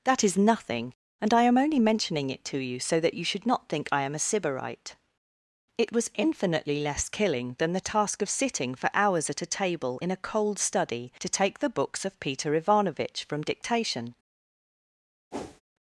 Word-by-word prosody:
That 260 -2 +3
is 195 -3 +3
nothing, 125 - +2 0.3
and 215 +1 0
I 235 0 +7
am 245 +1 +6
only 285 +1 +3
mentioning 210 - +2
it 130 - -10
to 145 - -4
you 125 -2 -5
so 165 +5 +1
that 165 - +2
you - - -6
should 195 +3 -2
not 245 0 0
think 155 -4 -3
I 140 - +3
am 140 +2 -3
a - - -5
sybarite. 155 -8 -2 0.8
It 230 -2 +1
was 235 0 +1
infinitely 160 - 0
less 145 -1 -1
killing 125 - -1
than 165 +1 +1
the 190 0 -2
task 210 -1 +1
of 200 - -4
sitting 150 - 0
for 130 - -1
hours 190 -8 +3
at 145 +4 -4
a 175 - -10
table 165 -10 -2
in 175 +2 -3
a 185 -1 -6
cold 210 -1 -1
study 125 - -1
to 185 - -5
take 195 0 +1
the 290 - 0
books 230 - -3
of 195 0 -7
Peter 145 +1 -2
Ivanovitch 180 0 +1
from 150 0 -4
dictation. 150 - -2
180 Hz, 185 wpm, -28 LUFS, 145-215 Hz, 0.8 s, I